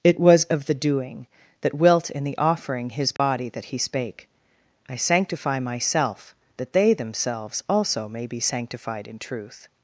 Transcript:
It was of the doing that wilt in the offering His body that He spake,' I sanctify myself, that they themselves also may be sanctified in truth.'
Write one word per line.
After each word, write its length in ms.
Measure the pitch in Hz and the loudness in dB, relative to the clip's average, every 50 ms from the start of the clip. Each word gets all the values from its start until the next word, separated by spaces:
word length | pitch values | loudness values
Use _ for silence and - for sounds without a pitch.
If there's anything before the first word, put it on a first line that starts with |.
| - | 4
It 160 | 175 170 - | 4 4 6
was 260 | 170 175 170 165 - | 8 8 8 8 6
of 200 | - 170 147 139 | 0 -2 -2 0
the 80 | - 151 | -2 -2
doing 540 | 131 143 147 143 135 127 131 117 131 127 _ _ _ _ _ _ _ | 0 0 0 0 0 -4 -8 -12 -16 -18 _ _ _ _ _ _ _
that 140 | - 151 - | -2 -2 0
wilt 340 | 147 165 175 170 170 165 - | 6 6 6 6 6 2 -2
in 140 | - 143 139 | -6 -4 -4
the 140 | 143 139 - | -4 -2 2
offering 520 | 147 160 165 165 - - 131 123 120 123 | 2 2 2 0 -2 -6 -6 -4 -6 -6
His 200 | 107 143 139 127 | -4 -2 -4 -2
body 380 | - - 139 139 131 123 127 117 | 0 0 0 2 0 -2 -4 -6
that 160 | - 123 - | -8 -10 -10
He 120 | - - | -8 -6
spake,' 500 | 123 - - - 135 123 107 - - - _ _ _ _ _ _ _ _ _ _ _ _ - | -6 -4 -4 -2 -4 -4 -4 -8 -14 -20 _ _ _ _ _ _ _ _ _ _ _ _ -12
I 60 | 131 | -8
sanctify 640 | 120 - - 170 180 196 - 170 151 - 143 135 131 | -6 0 2 2 2 2 -2 -6 -4 -2 -2 -2 -2
myself, 760 | 127 123 120 120 - - - 165 143 113 98 - - - _ _ _ _ _ | -2 -4 -4 -4 -4 -2 0 0 0 0 -2 -8 -18 -20 _ _ _ _ _
that 160 | - 127 - | -10 -10 0
they 220 | - 185 202 220 220 | 2 4 4 4 2
themselves 680 | 156 120 110 104 - - 123 120 113 107 107 - - - - | 2 -2 -8 -6 -4 -4 -4 -4 -6 -8 -8 -10 -10 -2 0
also 400 | 190 214 208 - - - 110 107 | 0 0 2 0 -4 -4 -6 -6
may 180 | 110 117 120 | -8 -8 -8
be 140 | 117 123 117 | -6 -6 -4
sanctified 680 | - - - 123 120 117 - 117 - 117 113 107 104 113 | -4 -2 -2 -4 -6 -6 -10 -10 -8 -8 -8 -8 -10 -12
in 100 | 113 110 | -12 -14
truth.' 500 | - - 135 113 101 110 - - - _ _ _ | -10 -8 -8 -8 -8 -12 -16 -20 -20 _ _ _